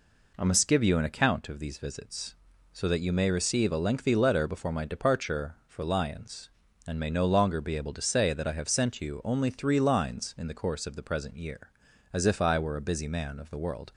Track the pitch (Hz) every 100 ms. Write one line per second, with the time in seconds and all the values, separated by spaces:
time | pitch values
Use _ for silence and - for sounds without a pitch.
0 | _ _ _ - 92 90 - 147 107 85
1 | 76 - 135 80 - 73 76 71 73 -
2 | - - - - - _ _ - 90 85
3 | 90 90 95 90 - 120 107 80 92 131
4 | - 113 127 95 78 90 87 80 78 -
5 | 135 131 - 76 73 - _ - 80 95
6 | 78 - - - - _ _ _ - 80
7 | 78 85 92 95 101 82 76 78 73 -
8 | - 127 95 76 78 78 73 - 123 -
9 | 76 71 104 131 131 127 139 143 135 120
10 | 69 60 - - 82 76 95 73 - 71
11 | - 80 71 - 82 67 - _ _ _
12 | _ 92 92 101 87 80 78 73 73 82
13 | 76 85 71 71 76 73 85 65 -